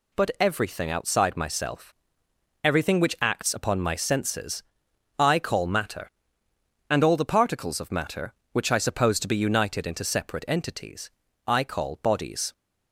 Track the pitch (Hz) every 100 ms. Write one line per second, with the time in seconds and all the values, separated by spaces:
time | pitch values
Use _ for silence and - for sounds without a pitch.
0 | _ - 196 - 196 165 104 - 82 82
1 | - - 95 85 78 - 64 - - _
2 | _ _ _ _ _ _ 151 147 156 185
3 | 170 - 117 104 - - - 95 87 82
4 | - 139 - - - - _ _ _ _
5 | _ - 143 160 - 104 87 104 104 -
6 | - _ _ _ _ _ _ _ _ 147
7 | 156 165 151 208 233 - 90 73 80 90
8 | 78 - 87 _ _ 120 - 117 120 -
9 | 117 101 98 107 104 110 107 - 87 82
10 | 98 - - 85 - 170 - - - -
11 | - _ _ _ - 120 135 - 69 78
12 | 113 107 62 - - _ _ _ _